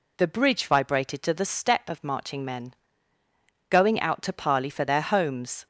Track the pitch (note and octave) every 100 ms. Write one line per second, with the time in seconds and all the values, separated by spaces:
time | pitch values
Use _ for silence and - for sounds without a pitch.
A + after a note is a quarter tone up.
0 | _ - F3 A3 C#4 B3 - C#3 C3 C#3
1 | C3+ C#3 - D#3+ G3 - - A#3+ - E3
2 | D3 C3+ - C#3 C3+ B2 B2 _ _ _
3 | _ _ _ _ _ _ _ F3+ G3+ A3+
4 | D#3+ D3 - - D3+ C3+ C3+ - C#3 C#3+
5 | D3+ G#3 D#3+ B2+ B2 -